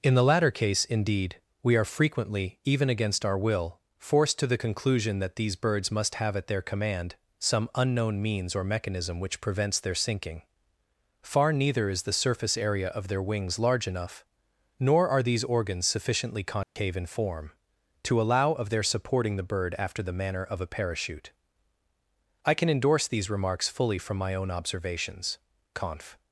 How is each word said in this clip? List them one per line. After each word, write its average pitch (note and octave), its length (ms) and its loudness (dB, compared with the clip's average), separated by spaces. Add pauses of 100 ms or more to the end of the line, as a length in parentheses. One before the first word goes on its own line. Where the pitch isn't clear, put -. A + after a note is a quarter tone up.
In C3 120 6
the B2 80 8
latter D#3 260 6
case, G#2 360 2
indeed, G2+ 500 0 (260)
we A#2+ 140 6
are A2 100 4
frequently, G#2 800 -2
even C3+ 240 2
against G#2+ 340 0
our G2 140 0
will, F#2+ 420 0 (200)
forced - 400 2
to C#3+ 80 0
the A#2+ 100 2
conclusion A2 640 0
that F#2+ 160 -4
these G#2+ 220 -2
birds G#2 340 -2
must G#2+ 240 -2
have G#2+ 220 -2
at F#2+ 100 -4
their G2 160 -2
command G2+ 540 -4 (240)
some A2+ 340 0
unknown A#2 480 0
means G2 320 -2
or F#2+ 100 -2
mechanism F2+ 560 -4
which - 220 -6
prevents G2+ 380 -2
their F#2 160 -2
sinking; E2+ 480 -4 (800)
far D3 280 4
neither C3+ 380 2
is F#2 140 -2
the G2+ 80 -2
surface - 440 0
area G#2 340 0
of G2 180 -6
their G2 160 -2
wings G2 340 -2
large A#2+ 300 2
enough, F2+ 360 -8 (560)
nor D#3 300 4
are C3 140 2
these A#2+ 200 2
organs G2+ 440 0
sufficiently A2 560 -2
concave G2 520 -4
in F2 120 -4
form, E2 460 -4 (500)
to A#2 180 2
allow C3 300 4
of A2+ 180 -4
their G#2+ 140 0
supporting A2 520 0
the F#2 80 -4
bird F2+ 360 -2
after G2 240 -4
the F2+ 100 -4
manner F#2+ 300 -4
of F#2 180 -6
a F2+ 60 -4
parachute." E2+ 640 -6 (1120)
I D3+ 80 4
can E3+ 160 2
endorse C#3+ 380 2
these G#2+ 240 -2
remarks F#2+ 360 -2
fully A2 300 0
from G2 200 -4
my F#2+ 180 -2
own F#2+ 160 -2
observations F2+ 880 -6 (340)
(Conf. - 460 -8 (120)